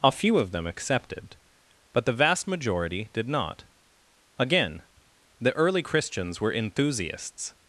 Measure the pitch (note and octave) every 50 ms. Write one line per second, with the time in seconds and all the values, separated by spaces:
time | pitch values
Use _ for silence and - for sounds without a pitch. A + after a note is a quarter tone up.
0 | - C3+ - - - G#3+ A#3 E3+ A2 F#2 F2+ E2+ E2 E2+ E2+ - - - C#3 A#2+
1 | - - - - - - - - _ _ _ _ _ _ _ _ _ _ - B2
2 | A#2 C#3 A#2+ A#2 D3 D#3 F3+ - - G3 F#3 E3+ C#3 A#2 F#2 F2 E2+ E2 F2 F#2+
3 | G#2+ - - A2+ A2+ B2 D3+ C#3+ G2 D#2 - - - - _ _ _ _ _ _
4 | _ _ _ _ _ _ _ - B2+ B2+ E3 F#3 B2 E2 D#2 - - _ _ -
5 | _ _ _ _ _ _ _ _ A#2+ B2+ - D3+ D#3+ F3+ F#3+ F3+ D#3 - - B2+
6 | - - - G#2 F2+ F2 E2+ - G#2+ A2 - A2+ A2 G#2 - - C#3 D3 C#3 A2
7 | F2+ D#2 - - - - _ - - - - _ _